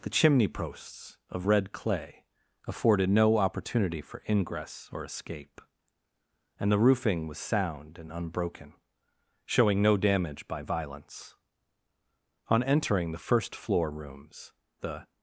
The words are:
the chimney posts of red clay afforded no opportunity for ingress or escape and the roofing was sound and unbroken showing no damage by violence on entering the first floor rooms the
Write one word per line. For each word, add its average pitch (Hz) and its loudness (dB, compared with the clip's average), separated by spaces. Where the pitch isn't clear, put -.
the - -6
chimney 135 6
posts - -10
of 92 -4
red 101 2
clay 80 -6
afforded 95 4
no 110 6
opportunity 95 0
for - -14
ingress 85 -4
or 78 -6
escape - -12
and 101 2
the 104 4
roofing 107 2
was 76 -10
sound 82 -4
and 80 -12
unbroken 85 -6
showing 104 2
no 104 6
damage 92 0
by 76 -6
violence 73 -8
on 113 2
entering 117 0
the 80 -6
first - -2
floor 85 0
rooms 71 -14
the 78 -10